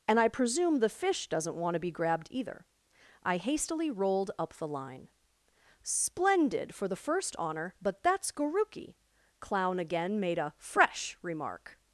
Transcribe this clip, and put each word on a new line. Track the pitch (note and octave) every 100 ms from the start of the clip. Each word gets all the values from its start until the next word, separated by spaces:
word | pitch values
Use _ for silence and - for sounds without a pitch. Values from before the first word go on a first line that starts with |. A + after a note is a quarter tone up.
| -
And | A3
I | A3+
presume | A#3 B3 C4+ F4 D4
the | G#3+
fish | - F#4 F4+ -
doesn't | D#3+ D#3+
want | D#3+ E3+
to | E3+
be | F3
grabbed | D#3+ E3 E3 D#3+
either. | B3+ A#3+ - - _ _ _ - -
I | - F3+
hastily | G3 D4 - E4 D#4+
rolled | G3 G3 F#3+ G3 -
up | D#3+
the | - D#3
line. | C#3+ C3+ C3 - _ _ _ _ _ _ _
"Splendid | - - - - F#4+ F#4+ C#4+ - -
for | - G3
the |
first | F#3 - F4 - -
honor, | E3 D#3 F3 _
but | G3 -
that's | E4+ F#4+ -
goruki," | - D4 F4+ G#4+ - - - _ _ _ _
Clown | - G3 F#3 F#3
again | E3 E3+ F3 G#3+
made | F#3 E3+
a | D3+ -
"fresh" | - G4+ E4 - - -
remark. | F3+ D#3 C3 F2 - - _